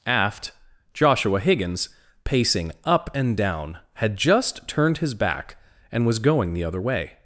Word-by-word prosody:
Aft, - - 0 0.4
Joshua 100 -1 +3
Higgins, 90 - 0 0.3
pacing 115 -10 +1
up 170 +1 +2
and 125 -6 -1
down, 85 -6 -3 0.2
had 105 -3 -2
just 195 - +2
turned 155 +1 +1
his 160 -6 -2
back 105 - -3 0.3
and 120 +1 0
was 115 -1 +2
going 135 - +2
the 85 0 -3
other 90 +3 -5
way. - - -3
115 Hz, 150 wpm, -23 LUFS, 90-150 Hz, 0.4 s, Joshua